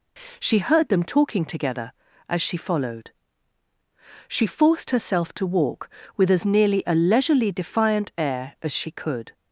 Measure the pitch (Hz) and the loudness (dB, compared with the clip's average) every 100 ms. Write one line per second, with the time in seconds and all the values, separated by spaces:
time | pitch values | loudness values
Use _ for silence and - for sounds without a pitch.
0 | _ - - - - 214 180 311 320 180 | _ -20 -20 -6 0 0 4 2 4 0
1 | 170 294 294 190 151 151 135 123 117 _ | 2 0 2 0 -4 -2 -4 -4 -10 _
2 | _ _ - 170 - 170 - 160 127 117 | _ _ -6 -4 -2 -6 -2 -2 -2 -8
3 | - _ _ _ _ _ _ _ _ _ | -16 _ _ _ _ _ _ _ _ _
4 | - - - - 214 - 311 330 - 247 | -20 -20 -10 -2 -2 4 4 4 -2 -4
5 | - 180 170 - 185 180 139 - - - | 0 -2 -2 -4 -2 0 -2 -4 -16 -18
6 | - - 185 180 202 208 208 196 - 165 | -14 0 2 2 2 2 4 2 0 2
7 | 170 226 262 277 220 180 175 226 220 214 | 4 2 2 2 0 -4 -4 0 0 0
8 | 202 - 151 127 131 _ 151 - 160 - | -4 -4 -4 -4 -8 _ -6 -6 -8 -8
9 | 160 123 113 _ _ | -6 -6 -8 _ _